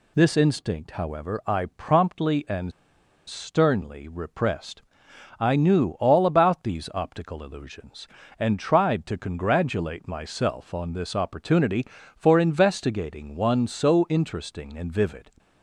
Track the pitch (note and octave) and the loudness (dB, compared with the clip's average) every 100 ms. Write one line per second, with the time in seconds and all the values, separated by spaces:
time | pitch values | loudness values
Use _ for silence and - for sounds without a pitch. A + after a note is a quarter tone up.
0 | _ - D#3+ D#3 D3+ C3+ - D#2+ E2 - | _ 2 4 4 2 2 -4 -6 -8 -8
1 | D#2+ D2+ D#2 G#2+ - G2 F#2 - - D#3+ | -6 -6 -8 -6 -2 -2 -4 -10 2 2
2 | F3+ - D#3 D3+ - F#2+ F2+ - _ _ | 2 -2 -2 -2 -4 -6 -6 -10 _ _
3 | _ _ - - - - D#3+ A#2 D2 C#2+ | _ _ -18 -16 -4 2 4 2 -4 -14
4 | D2 E2 E2 - A2+ D#2 - - _ _ | -12 -10 -10 -2 -2 -2 -10 -20 _ _
5 | _ - - - A#2+ C#3+ D#3+ F#3+ G2+ - | _ -20 -20 -2 2 4 6 4 2 2
6 | A#2+ D#3 F#3 D#3 F3 F3 - E2+ - F#2+ | 4 6 6 4 4 2 -4 -6 -6 -8
7 | F2 - E2+ D#2 D2 D2 C#2+ - - - | -8 -10 -12 -12 -12 -14 -16 -18 -20 -20
8 | - - - - A2+ G2+ - D#3+ F#3+ G#2+ | -20 -20 -20 -4 0 0 2 2 2 -2
9 | - G2+ F#2+ E2+ G2 D3+ E3 G2+ D#2+ E2 | -4 -8 -6 -4 0 2 0 -4 -6 -8
10 | - D#2+ D2+ - A#2 B1+ - F2 F2 E2+ | -10 -10 -10 -4 -4 -4 -10 -8 -6 -6
11 | F2 G#2 F2+ F2 - E3+ B2+ G2+ - - | -6 -4 -6 -8 0 2 2 -2 -6 -14
12 | - _ D#3 E3 E3+ D3+ G3 - C3+ G#2 | -20 _ 4 6 4 4 2 2 -4 -4
13 | D#2 D2+ D2 D2 A2 B2 A#2 - C#3+ E3+ | -6 -10 -12 -2 0 2 0 0 2 4
14 | E3+ D#3+ D#3 E2+ - - C#2+ D#2 F2 F#2 | 2 0 -2 -6 -10 -14 -14 -8 -4 0
15 | G2 C2+ - _ _ _ | 0 -2 -20 _ _ _